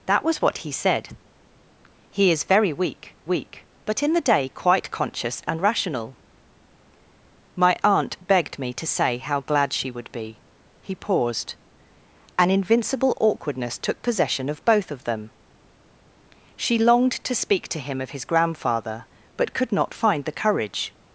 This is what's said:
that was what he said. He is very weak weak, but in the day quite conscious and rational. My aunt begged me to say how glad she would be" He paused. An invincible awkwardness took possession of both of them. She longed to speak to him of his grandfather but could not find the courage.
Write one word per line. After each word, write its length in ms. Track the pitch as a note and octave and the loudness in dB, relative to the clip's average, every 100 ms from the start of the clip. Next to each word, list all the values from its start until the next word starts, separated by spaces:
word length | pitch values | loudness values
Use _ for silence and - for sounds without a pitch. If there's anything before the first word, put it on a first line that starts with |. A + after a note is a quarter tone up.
that 180 | - G3 | 2 0
was 180 | D#4+ D#4+ | 2 2
what 180 | D#3 - | 0 0
he 120 | D3+ | -8
said. 460 | C3+ F#3+ B2+ - B2 _ _ _ _ _ _ _ _ _ | -2 0 0 -4 -18 _ _ _ _ _ _ _ _ _
He 220 | - F#3+ | 0 2
is 200 | D#3 - | 2 2
very 220 | G3 G3+ | 2 2
weak 420 | D3 F3 - - _ | -2 -4 -4 -20 _
weak, 420 | D#3+ F3 - - - _ | -4 -4 -4 -20 -20 _
but 180 | - G#3+ | -6 -2
in 100 | D4 | 2
the 140 | E4+ - | 2 4
day 220 | E3+ C3+ | 2 0
quite 420 | - F3+ F3+ - | -2 2 2 0
conscious 500 | - C3 - A#2+ - - | -4 -4 -2 -6 -4 -6
and 140 | D#3+ | 0
rational. 560 | G3 - F3+ C3 A2+ C3 _ _ _ _ _ _ _ _ _ _ _ _ _ | 0 0 -4 -4 -6 -14 _ _ _ _ _ _ _ _ _ _ _ _ _
My 220 | - F3+ - | 2 2 4
aunt 340 | G#3 F#3 C#3+ - - | 2 2 0 -8 2
begged 320 | F#3+ D3+ - | 2 2 -6
me 140 | B2+ | -8
to 140 | - D#3+ | -6 -6
say 300 | - C#3+ B2 | 0 0 -2
how 240 | C#3 C#3+ | -2 -4
glad 320 | - D3 C#3 | 0 2 2
she 180 | - C3+ | -2 -6
would 200 | A#2+ A2+ | -8 -8
be" 300 | A#2+ A2 A2+ _ _ _ _ | -8 -8 -12 _ _ _ _
He 140 | - | -10
paused. 600 | F#3+ - F3 A#2+ A#2 - - _ _ _ _ _ _ - - | -8 0 2 2 -2 -8 -16 _ _ _ _ _ _ -6 2
An 100 | F3+ | 4
invincible 680 | F#3+ F3+ A#3 - B3 - - | 4 4 2 2 0 0 2
awkwardness 560 | A3 - - C3 B2 - | 0 0 -4 -4 -6 -4
took 240 | - - | -6 -4
possession 480 | - G#3+ C#3 - C3+ | -4 0 0 0 -4
of 160 | D3+ | 0
both 260 | - G#3+ - | 2 2 0
of 120 | C3+ | -6
them. 280 | - A2 G#2+ _ _ _ _ _ _ _ _ _ _ - - - | -4 -4 -6 _ _ _ _ _ _ _ _ _ _ -20 -20 -10
She 220 | - A#3 | -2 2
longed 340 | A3+ A#3+ B3+ - | 4 4 2 0
to 120 | - | -6
speak 320 | A#3+ - F#3+ - | -6 0 -2 0
to 100 | D#3 | -8
him 220 | C3 C3+ | -6 -6
of 100 | C3 | -6
his 140 | C#3 | -8
grandfather 800 | - E3 E3 D#3+ B2+ A#2 A2 A2 - - _ - | 0 2 2 0 0 0 -2 -10 -12 -20 _ -4
but 160 | - | -2
could 180 | - B3+ | 0 0
not 240 | F3+ - | 0 0
find 300 | - A3 D#3 | 0 0 2
the 120 | C#3 - | -4 -2
courage. 560 | A3 E3+ G#2 - - _ _ | 0 0 -2 -6 -10 _ _